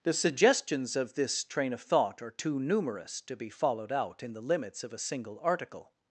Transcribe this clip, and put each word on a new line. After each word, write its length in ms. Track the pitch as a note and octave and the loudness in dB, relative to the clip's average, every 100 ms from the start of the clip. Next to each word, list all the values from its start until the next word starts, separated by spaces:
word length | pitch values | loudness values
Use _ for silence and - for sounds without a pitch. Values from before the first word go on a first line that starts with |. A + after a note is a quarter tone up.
The 100 | E3 | 0
suggestions 800 | D3+ F3 C3+ G#3+ C4+ - C#3+ B2 | 2 2 6 6 6 0 -2 0
of 180 | C3+ B2 | -2 -2
this 300 | - C3 - | -2 -2 -2
train 300 | - - C3+ | -4 -2 -2
of 80 | A#2 | -4
thought 420 | - E3 G#2 - | 2 4 4 -2
are 80 | A#2 | -12
too 280 | - D#3+ C#3 | -6 -2 -2
numerous 640 | C3+ G#3+ D3 G2+ D#2+ - | 2 2 2 -4 -8 -12
to 140 | - | -10
be 140 | A#2+ A2+ | -8 -8
followed 420 | - D3 A2 G#2+ | 0 2 2 -2
out 320 | C#3 G2+ - | -2 -2 -6
in 100 | B2 | -10
the 80 | A2 | -8
limits 420 | A#2+ E3+ G#2 - | 0 0 0 -10
of 100 | A#2+ | -10
a 40 | A2 | -8
single 420 | - C#3 G#2 G#2+ | -6 -6 -8 -2
article. 480 | E3+ F3 - - - _ _ | 0 0 -2 -10 -16 _ _